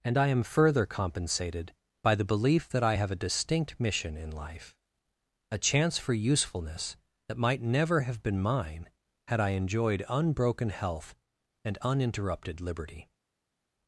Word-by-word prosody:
And 120 Hz, +2 st, +1 dB
I 140 Hz, 0 st, +5 dB
am 130 Hz, -4 st, +3 dB
further 155 Hz, -4 st, +5 dB
compensated 85 Hz, -2 st, -3 dB, 0.3 s
by 110 Hz, -, +6 dB
the 105 Hz, 0 st, 0 dB
belief 120 Hz, -, +2 dB
that 125 Hz, -2 st, +1 dB
I 110 Hz, -1 st, +4 dB
have 105 Hz, -1 st, -1 dB
a 95 Hz, -1 st, -5 dB
distinct 155 Hz, -, 0 dB
mission 90 Hz, -8 st, -1 dB
in 80 Hz, 0 st, -10 dB
life 80 Hz, +1 st, -13 dB, 0.7 s
a -, -, -4 dB
chance 155 Hz, +4 st, +4 dB
for 130 Hz, -, -1 dB
usefulness 105 Hz, -, 0 dB, 0.3 s
that -, -, -7 dB
might 120 Hz, +1 st, +1 dB
never 155 Hz, +8 st, +3 dB
have 125 Hz, -4 st, -5 dB
been 100 Hz, -3 st, -1 dB
mine 85 Hz, -, -2 dB, 0.4 s
had 120 Hz, -, 0 dB
I 100 Hz, -2 st, +2 dB
enjoyed 100 Hz, +1 st, 0 dB
unbroken 125 Hz, -5 st, +1 dB
health 85 Hz, -4 st, -6 dB, 0.5 s
and 100 Hz, -3 st, -4 dB
uninterrupted 105 Hz, -, -2 dB
liberty. 85 Hz, -3 st, -9 dB
110 Hz, 145 wpm, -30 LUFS, 90-130 Hz, 0.7 s, by